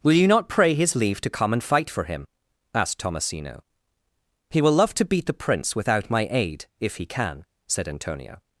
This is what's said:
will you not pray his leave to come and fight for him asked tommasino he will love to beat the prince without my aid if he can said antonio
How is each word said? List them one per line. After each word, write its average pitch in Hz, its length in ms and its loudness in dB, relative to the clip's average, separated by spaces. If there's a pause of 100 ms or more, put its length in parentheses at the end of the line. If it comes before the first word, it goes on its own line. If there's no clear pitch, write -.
will 156 100 6
you 180 140 6
not 214 220 4
pray 170 240 4
his 160 220 0
leave 104 260 0
to - 80 -4
come 107 240 0
and 120 100 0
fight 147 260 0
for 90 160 -4
him 76 200 -6 (480)
asked 104 260 -2
tommasino 76 600 -6 (880)
he 156 120 2
will 151 100 6
love 180 240 4
to 214 100 2
beat 180 220 -2
the 151 60 -2
prince - 420 -2
without 107 340 0
my 113 200 0
aid 90 360 -2 (140)
if - 180 -4
he 87 80 -6
can 82 400 -6 (220)
said 85 200 -4
antonio 73 540 -10 (180)